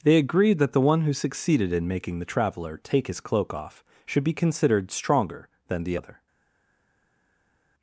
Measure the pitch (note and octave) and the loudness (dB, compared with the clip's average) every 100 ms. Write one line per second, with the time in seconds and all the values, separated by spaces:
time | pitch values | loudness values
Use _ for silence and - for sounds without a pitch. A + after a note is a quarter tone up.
0 | D3 D#3+ C3+ F3 G#3+ F3 C#3+ C#3 C3+ D#3 | 6 4 4 2 4 4 2 4 4 2
1 | D3+ C#3 C#3+ - - D3 F#2+ F2 E2+ F#2 | 0 -2 -4 -4 0 2 2 0 -2 -4
2 | F2+ F2 F2 - G#2 F2 E2 D#2 - C#3 | -4 -8 -4 -2 -2 -4 -10 -12 -2 -2
3 | C3 F2+ - A2 F#2+ D2+ D2+ - _ _ | -2 -10 -2 -2 -2 -6 -10 -18 _ _
4 | - D3 C#3 D#3+ E3+ - C#3+ G#2 F#2 - | -4 -2 -2 -2 -2 0 2 2 0 -10
5 | - C#3+ F#2 C#2 - _ _ F2 E2+ F2 | 0 0 0 -8 -18 _ _ -6 -4 -6
6 | - - _ _ _ _ _ _ _ _ | -8 -20 _ _ _ _ _ _ _ _
7 | _ _ _ _ _ _ _ _ | _ _ _ _ _ _ _ _